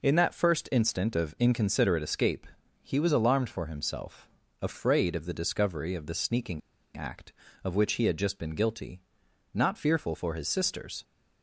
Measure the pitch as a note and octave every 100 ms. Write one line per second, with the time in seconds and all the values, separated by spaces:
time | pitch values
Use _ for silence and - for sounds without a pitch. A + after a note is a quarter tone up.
0 | C3 D#3+ F3 - E3+ E3 - B2+ A2 -
1 | G#2 E2+ D#2 - A#2+ A#2 G2+ - G#2+ E2
2 | D2+ - A2+ D2+ - - _ _ - C3+
3 | E3 C#3+ A2+ C3+ A#2+ - D#2 D2+ - A#1+
4 | - - - _ _ _ F#2+ - A#2+ D3
5 | F#2 D#2+ E2 F2 E2+ - G2+ E2 D#2+ F2+
6 | D2+ E2 - A#2+ - D#2 _ _ _ -
7 | D2 - - _ - - F#2+ F#2 G#2+ -
8 | A2 D#2+ G2 - D#2+ D#2+ A2+ - A#1 -
9 | _ _ _ _ _ G2 D#3 F#3+ D3 D#3+
10 | - D#2+ E2+ D#2+ C#2+ - F#3 - - -
11 | - _ _ _